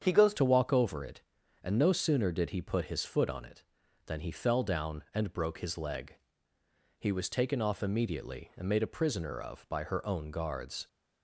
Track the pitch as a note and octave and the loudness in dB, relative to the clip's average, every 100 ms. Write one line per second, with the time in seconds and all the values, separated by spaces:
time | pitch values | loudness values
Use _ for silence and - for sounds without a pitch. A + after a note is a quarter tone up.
0 | F#3 F3 G#3 G#3 C3 B2+ B2 C3 A2+ D2+ | 6 8 6 6 4 6 6 2 2 -2
1 | C2 - _ _ _ _ - G#2+ D#3+ - | -8 -12 _ _ _ _ -2 4 4 2
2 | - C#3+ G2 E2+ E2+ F#2 - F#2 - D#2+ | 2 2 2 0 -2 -2 -2 -2 -2 -6
3 | - D3+ A#2 C2+ A#1 - _ _ _ _ | -2 0 0 -2 -10 -20 _ _ _ _
4 | - F2+ E2 - A#2+ B2 G2 E2 D#2 D2+ | -8 -4 -4 -2 0 0 0 -2 -2 -6
5 | - A2 G#2 F2 E2 - E2+ E2 D2+ C2+ | -6 -4 -2 -2 -4 -2 -6 -4 -4 -6
6 | C2 - _ _ _ _ _ _ _ _ | -8 -20 _ _ _ _ _ _ _ _
7 | G#2+ F#2 - - B2+ C3 G#2+ G2+ G2 G#2+ | -2 -2 -2 -2 0 0 0 0 0 0
8 | A2+ D2+ A#1+ C2 D#2+ - F#2 G#2 G#2+ - | 0 -2 -6 -12 -12 -8 0 0 0 -2
9 | D#3+ G#2+ D#2 A#1+ A1 A#1 - D2+ - F#2 | -2 0 -4 -6 -8 -12 -8 -6 -2 -4
10 | G#2+ F2+ D2+ D#2 D#2+ C2+ C2+ - - _ | -2 -4 -4 -4 -4 -4 -8 -12 -14 _
11 | _ _ | _ _